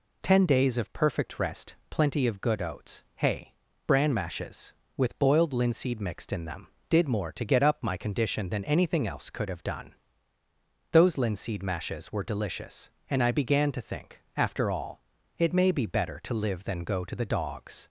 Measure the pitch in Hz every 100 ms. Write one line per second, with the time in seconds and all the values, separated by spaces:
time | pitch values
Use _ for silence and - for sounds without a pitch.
0 | _ _ - 196 185 131 131 117 107 -
1 | 151 - - - 87 76 - - _ -
2 | 147 147 123 101 120 107 87 - - -
3 | _ _ 139 80 - _ _ _ - 135
4 | 151 113 82 - 92 - - _ _ -
5 | 127 - 135 151 165 127 120 113 123 113
6 | 95 - - 92 82 82 101 _ _ 160
7 | 151 110 85 - 107 127 143 - 107 92
8 | 110 98 110 - 92 101 98 156 180 165
9 | 107 71 - - 98 87 - 78 - _
10 | _ _ _ _ _ _ _ _ _ 160
11 | 180 143 117 101 - 101 95 85 - -
12 | - 104 92 104 101 - 107 - - _
13 | _ 131 120 120 123 143 147 135 - 80
14 | - - _ - 123 - 110 90 - -
15 | _ _ _ _ 170 180 185 151 107 107
16 | 85 76 - 113 104 90 - 87 87 95
17 | 90 101 113 92 76 73 - - -